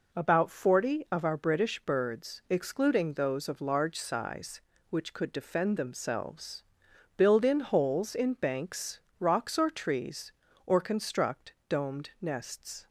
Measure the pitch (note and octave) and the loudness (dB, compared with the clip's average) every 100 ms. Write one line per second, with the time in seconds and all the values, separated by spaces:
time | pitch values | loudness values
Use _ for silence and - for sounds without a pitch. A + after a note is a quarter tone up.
0 | _ - E3+ E3 - - G3 F#3 B3 D4+ | _ -4 4 4 4 2 6 6 4 -4
1 | - F3 D#3+ D#3 E3 D#3+ A3 - - C3+ | -2 -2 0 0 0 2 0 -2 -2 0
2 | B2 A#2 - - _ F3+ - - C#4 B3 | -2 -6 -12 -16 _ -2 -2 0 2 2
3 | E3 C#3+ C#3 C3+ D#3 C#3 C#3 C#3+ D#3+ - | 0 -2 -2 -2 -6 -6 0 0 0 -4
4 | - A#2+ G2+ - - - _ _ _ E3 | -6 -6 -6 -10 -12 -16 _ _ _ -6
5 | - - D#3+ C#3+ - E3+ G3 G3 B2+ B2+ | -6 -8 -6 -6 -6 -2 -2 -2 -4 -6
6 | - A2+ - - - - _ _ _ - | -4 -4 -6 -12 -16 -16 _ _ _ -20
7 | _ - G3 G#3+ B3+ C#4+ B3+ F3+ C#3 C#3+ | _ 4 6 6 4 0 2 2 4 0
8 | A3 - B3+ B3 C#3 C3 E3+ - - - | -2 -2 -2 0 -2 -2 -6 -8 -10 -12
9 | _ _ F3 F#3+ - - D#4+ - - C3+ | _ _ 2 2 0 0 0 0 -2 -2
10 | C3+ - - _ _ _ - F#3 F3+ G#3+ | -4 -10 -14 _ _ _ 2 2 2 -4
11 | - - B2 C3+ - _ _ D3 C#3 C#3 | -2 0 0 -2 -16 _ _ -2 0 -6
12 | C#3+ _ E3+ C3 - - - - - | -10 _ -6 -6 -8 -14 -14 -16 -16